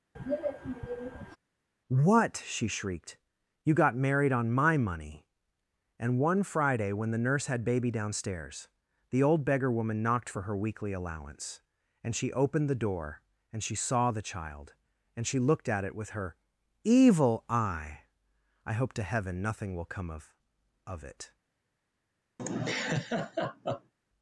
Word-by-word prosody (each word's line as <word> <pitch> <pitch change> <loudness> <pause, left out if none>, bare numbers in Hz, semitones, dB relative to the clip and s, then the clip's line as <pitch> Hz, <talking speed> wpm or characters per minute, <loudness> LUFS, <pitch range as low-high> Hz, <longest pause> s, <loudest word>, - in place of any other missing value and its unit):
'What!' 185 - +5
she 115 - -3
shrieked, 95 -4 -6 0.5
'you 155 - +5
got 145 -8 +5
married 140 +1 +3
on 120 -2 +1
my 155 +5 +5
money!' 80 - -5 0.7
And 120 +2 0
one 170 +8 +4
Friday 140 - +1
when 110 +2 -2
the 115 +1 -1
nurse 135 +1 +1
had 125 -5 -2
baby 120 +1 +1
downstairs, 105 - -5 0.4
the 125 +2 +3
old 150 +1 +5
beggar 135 -2 +2
woman 110 -2 -1
knocked 115 +1 +1
for 105 - -7
her 105 0 -5
weekly 105 0 -4
allowance, 80 -6 -9 0.4
and 115 -2 -4
she 125 - -1
opened 140 +3 +2
the 120 -4 -1
door, 85 -8 -4 0.3
and 110 -3 -6
she 110 - -3
saw 120 +3 +2
the 110 -1 -5
child, 75 -7 -11 0.4
and 115 0 -5
she 135 +3 +1
looked 155 +5 +2
at 100 -2 0
it 95 - -7
with 110 -1 -8
her 95 -5 -8 0.5
Evil 210 - +7
Eye! 85 -11 -2 0.6
I 110 - -4
hope 130 +3 -2
to 115 - -4
Heaven 95 -5 -3
nothing 105 -3 -4
will 85 0 -7
come 90 -2 -8
of 80 0 -15 0.5
of - - -11
it." - - -15
115 Hz, 140 wpm, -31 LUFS, 100-135 Hz, 0.7 s, Evil